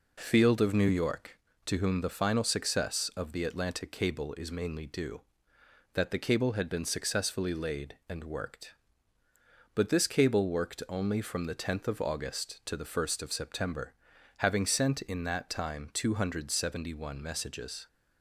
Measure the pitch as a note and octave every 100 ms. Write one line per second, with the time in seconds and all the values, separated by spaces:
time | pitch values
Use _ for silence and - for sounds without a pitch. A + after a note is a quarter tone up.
0 | _ - - A2+ A#2 A2+ G#2 G2+ G2 F2+
1 | E2 - - - _ _ - F#2 F#2+ F#2
2 | E2+ - G2+ A2+ A2+ - - - - -
3 | - - E2 E2+ E2+ F2+ F2+ - - -
4 | F#2 D2+ D2 - E2 F2 F2 D#2 D2+ -
5 | D#2 - _ _ _ _ - - _ -
6 | F2+ F#2 - A#2 B2+ G#2 F2 F2 E2+ -
7 | - G#2 - - F2+ E2 D#2+ D2 C#2+ -
8 | - E2+ D#2 D2+ - - - _ _ _
9 | _ _ _ _ _ - _ - G2+ E3
10 | - - C3 A2 F#2+ E2+ F2 - - F#2
11 | G2 G#2+ G#2+ F2+ E2+ D#2+ - F#2+ - G#2+
12 | - D2+ C2+ - - - - D2 D#2 -
13 | D#2+ - - - D#2 - F2+ D2 - _
14 | _ - - - G2+ G2+ F#2+ - C3+ C3+
15 | - F2+ E2+ F2 - - D#2+ D2+ D2+ -
16 | A2+ G#2 F#2 E2+ D2 - F2 F2 E2+ D#2
17 | D2+ C#2+ D#2+ D#2+ - - A#1+ - - _
18 | _ _